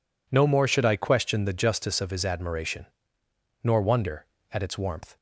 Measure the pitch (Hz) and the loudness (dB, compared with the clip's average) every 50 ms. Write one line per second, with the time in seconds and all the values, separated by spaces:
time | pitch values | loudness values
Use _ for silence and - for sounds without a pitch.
0 | _ _ _ _ _ _ 127 131 143 147 143 139 139 127 - 139 120 113 107 - | _ _ _ _ _ _ 2 4 4 4 4 2 2 2 2 2 4 4 2 2
1 | - - 135 127 - - - 107 101 98 92 90 - 113 110 - - 104 - - | 2 2 2 2 2 0 -2 0 0 -2 -2 0 0 0 0 0 -4 -4 -4 -4
2 | 101 90 98 92 95 95 90 85 90 85 82 80 80 - - - - _ _ _ | -4 -4 -4 -4 -2 -2 -4 -4 -4 -4 -4 -4 -4 -6 -8 -10 -14 _ _ _
3 | _ _ _ _ _ _ _ _ _ _ _ _ - 117 113 110 98 98 120 123 | _ _ _ _ _ _ _ _ _ _ _ _ -2 0 2 2 4 2 2 2
4 | 101 82 76 76 _ _ _ _ _ _ - 104 98 90 - - 95 95 82 73 | 0 -2 -6 -8 _ _ _ _ _ _ -6 -6 -6 -4 -4 -4 -4 -4 -6 -8
5 | - - - _ | -12 -18 -20 _